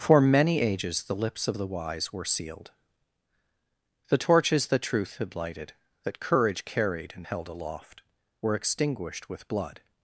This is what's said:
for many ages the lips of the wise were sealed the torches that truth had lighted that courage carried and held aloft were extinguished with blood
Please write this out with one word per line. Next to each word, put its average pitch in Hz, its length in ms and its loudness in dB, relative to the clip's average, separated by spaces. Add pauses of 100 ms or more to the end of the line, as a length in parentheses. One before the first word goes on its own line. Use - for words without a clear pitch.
for 156 180 8
many 139 420 4
ages 95 440 -2
the 98 120 -6
lips 110 340 -4
of 107 80 -4
the 101 100 -4
wise 82 480 -6
were 92 180 -6
sealed 80 400 -8 (1400)
the 139 100 4
torches 160 480 4
that 131 160 2
truth - 340 -2
had 101 180 -6
lighted 82 380 -8 (300)
that - 160 -6
courage 113 460 2
carried 87 500 -2
and - 100 -12
held 85 240 -8
aloft 80 560 -10 (380)
were 107 160 0
extinguished 110 720 -4
with - 180 -10
blood 90 360 -6 (200)